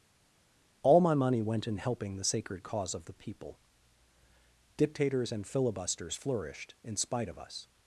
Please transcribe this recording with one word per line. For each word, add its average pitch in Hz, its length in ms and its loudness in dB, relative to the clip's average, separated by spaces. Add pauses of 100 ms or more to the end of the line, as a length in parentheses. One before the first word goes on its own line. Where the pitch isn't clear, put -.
(840)
All 147 160 10
my 170 140 6
money 127 300 4
went 107 240 -2
in 110 100 -4
helping 101 400 -4
the 98 60 -8
sacred 101 400 -4
cause 95 320 -4
of 87 100 -10
the - 80 -16
people. - 480 -14 (1160)
Dictators 139 520 0
and 104 160 -6
filibusters 95 720 -2
flourished 98 720 -6
in 110 120 -8
spite 117 340 -4
of 80 100 -14
us. - 280 -14 (180)